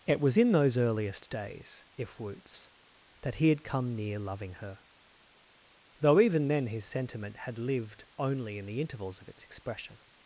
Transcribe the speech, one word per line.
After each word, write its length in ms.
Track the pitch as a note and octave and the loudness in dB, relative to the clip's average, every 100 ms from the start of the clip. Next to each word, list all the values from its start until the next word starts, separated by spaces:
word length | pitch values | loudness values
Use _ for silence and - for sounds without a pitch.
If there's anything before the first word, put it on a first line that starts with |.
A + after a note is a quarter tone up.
It 140 | - C#3 | 2 4
was 160 | C#3+ | 6
in 160 | B2+ A#3+ | 6 6
those 260 | F3+ C#3+ B2 | 6 6 4
earliest 520 | A#2+ A2 G#2 F#2+ - | 2 2 -2 -6 -8
days, 560 | A2 G#2 - - - - | -8 -8 -10 -14 -16 -16
if 220 | - A#2+ - | -10 -10 -6
woots, 520 | G#2+ F#2+ - - - - - _ - - | -8 -8 -14 -16 -16 -20 -20 _ -20 -8
that 140 | C#3+ | -6
he 140 | - D#3 | 2 4
had 140 | D3+ | 4
come 320 | - C3+ B2 | 0 -2 -2
near 220 | A2+ G#2 G#2 | -2 -2 -2
loving 360 | G2 G2 F#2+ | -4 -6 -8
her; 260 | F2+ G#2 F#2+ - _ _ _ _ _ _ _ _ - _ - | -10 -12 -12 -20 _ _ _ _ _ _ _ _ -20 _ 2
though 200 | D3 D#3+ | 6 8
even 280 | A#3 D#3+ C#3+ | 6 4 2
then 180 | D3 | 0
his 200 | B2 A2 | 0 -4
sentiment 520 | - C3+ B2+ A2+ G#2 G2+ | -6 -4 -4 -6 -10 -8
had 140 | - A2+ | -10 -6
lived 460 | B2 C3 G#2+ - - - | -2 -2 -4 -14 -18 -4
only 400 | C3+ C3+ A2+ G#2 | -2 -2 -4 -6
in 80 | |
the 160 | G2 A2+ | -6 -4
intervals 400 | D#3 A2 F#2+ F#2 | -4 -6 -8 -8
of 80 | - | -16
its 140 | - | -18
expression. 560 | - - - A2+ - G#2+ - - | -14 -10 -8 -8 -12 -18 -20 -20